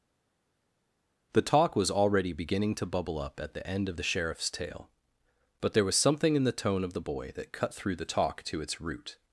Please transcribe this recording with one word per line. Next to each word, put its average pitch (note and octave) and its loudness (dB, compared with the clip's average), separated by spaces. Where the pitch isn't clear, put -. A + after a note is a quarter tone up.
The A2 6
talk D#3 4
was F#2 2
already G2 4
beginning G2 0
to G2+ -4
bubble F2 -2
up C#2 -6
at - -8
the - -10
end F#2+ -2
of F2 -6
the E2+ -8
sheriff's E2+ -2
tale. - -10
But - 0
there G#2+ 6
was F#2+ 0
something D3+ 4
in C#3 4
the B2 2
tone G2 0
of F2+ -4
the - -4
boy C#2 -6
that - -10
cut - -4
through F#2 -2
the E2+ -6
talk - 0
to E2 -4
its - -8
root. - -8